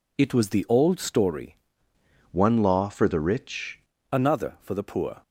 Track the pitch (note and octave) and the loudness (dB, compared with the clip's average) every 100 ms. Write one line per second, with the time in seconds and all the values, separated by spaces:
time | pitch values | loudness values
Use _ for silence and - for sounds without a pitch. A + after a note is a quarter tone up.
0 | _ - C#3 B2+ G#2 G#2 - A#2+ D#3+ F3+ | _ -2 0 2 2 -2 2 2 2 0
1 | - B2 F#2 D2 B1 _ _ _ _ _ | -2 0 0 -2 -12 _ _ _ _ _
2 | _ _ _ E2 G2+ A#2 G2+ F#2 G2+ - | _ _ _ 0 2 4 2 2 0 0
3 | G2+ F2 D#2 B2 - - - - _ _ | 0 2 0 -2 -6 -14 -14 -16 _ _
4 | _ C3+ C3+ D3+ C2 - - G2 G2+ G2 | _ 0 0 0 -4 -12 -8 -8 -4 -6
5 | C#2+ - _ | -6 -8 _